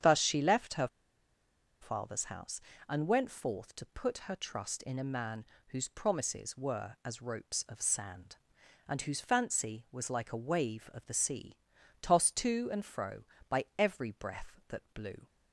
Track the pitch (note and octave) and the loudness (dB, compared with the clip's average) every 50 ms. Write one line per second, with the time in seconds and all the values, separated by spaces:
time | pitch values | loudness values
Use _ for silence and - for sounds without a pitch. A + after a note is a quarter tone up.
0 | - E3 D#3 - - - - D3 C#3+ E3+ G#3 A#3+ - - - - - A#2+ _ _ | 10 8 8 8 6 2 4 4 6 6 6 6 4 -4 0 0 0 0 _ _
1 | _ _ _ _ _ _ _ _ _ _ _ _ _ _ _ _ - - A2 G#2 | _ _ _ _ _ _ _ _ _ _ _ _ _ _ _ _ -8 -4 -4 -4
2 | G#2 G#2 - - - - G2+ F2 F2 - - - - - - - - - D3 D3 | -4 -4 -6 -6 -6 -6 -8 -10 -8 -10 -10 -12 -12 -16 -20 -18 -4 -2 0 0
3 | D3+ E3+ A3+ C4 C4 C4 - - - C3 G#2 F#2 - - - - - _ _ - | 4 4 4 4 4 0 -8 -4 -2 -2 -2 -2 -6 -10 -12 -14 -14 _ _ -2
4 | - B3+ A#3+ - - - F#3+ - - - - A2 G2 - - - - - C3 C3 | -2 -2 -2 -2 -8 -8 -6 -6 -6 -6 -6 -6 -4 -4 -8 -6 -6 -6 -4 -4
5 | C3 C3+ C3+ B2 A#2 A2 A2 A2 A2 - - - _ - - C3 - - _ - | -2 -2 -2 -2 -2 -4 -6 -8 -10 -12 -20 -20 _ -8 -6 -4 -4 -6 _ 0
6 | - G#3+ F#3+ D3+ - - - G2+ G#2 A2+ - - C3 C#3 A#2+ G#2 G2+ G#2 G#2+ _ | 2 2 2 2 0 -2 -4 -6 -8 -10 -8 -4 -2 -2 -2 -2 -4 -8 -12 _
7 | _ A#2+ A#2 - A#2 A#2+ A2+ G#2+ - _ - - - - G#2+ - - - - - | _ -8 -8 -6 -6 -6 -6 -6 -6 _ -4 -4 -4 -4 -8 -2 0 0 0 0
8 | G2+ G2 F2+ F#2 F2+ - - _ _ _ _ _ - - - _ _ - C#3+ C3+ | -2 -8 -10 -12 -14 -18 -20 _ _ _ _ _ -20 -20 -20 _ _ -4 -4 -2
9 | - D3 C#3+ - - - B3 B3 B3 - - - - A2 A2 A2+ - _ - B2+ | -2 -2 -4 -4 0 2 2 2 2 0 -2 -2 -2 -4 -8 -10 -12 _ -8 -8
10 | A#2+ - B2+ A#2+ A2 - - A2+ A#2+ C#3 E3+ F3 C#3+ A2+ A2 A2 - - - A2+ | -4 -2 -2 -2 -2 -2 -6 -6 -2 0 2 2 2 0 -2 -6 -10 -12 -14 -14
11 | _ - A#2 - - - C#3+ A2+ - - - _ _ _ _ - - - _ _ | _ -4 0 0 0 0 -2 -6 -8 -14 -18 _ _ _ _ -20 -20 -20 _ _
12 | - - F3+ F3 - - - - - A#3+ A#3 A#3 A#3+ B3 G#3 G#3 G3+ - - - | 6 6 8 8 8 4 2 4 2 2 2 2 0 -2 -2 -4 -4 -6 -4 -4
13 | G2+ G2 G#2 G2+ - _ - - - _ B2+ C3+ - _ _ - - G3+ - - | -4 -4 -4 -10 -14 _ -20 -20 -4 _ 0 0 0 _ _ 2 2 2 2 -2
14 | B2+ A2+ G#2 _ - G2 F#2+ - - - - - _ _ - A2 _ _ _ A2 | -6 -6 -6 _ -6 -6 -4 -6 -8 -10 -10 -20 _ _ -8 -8 _ _ _ -8
15 | G#2+ G2 - - - _ _ _ _ _ | -8 -8 -8 -10 -16 _ _ _ _ _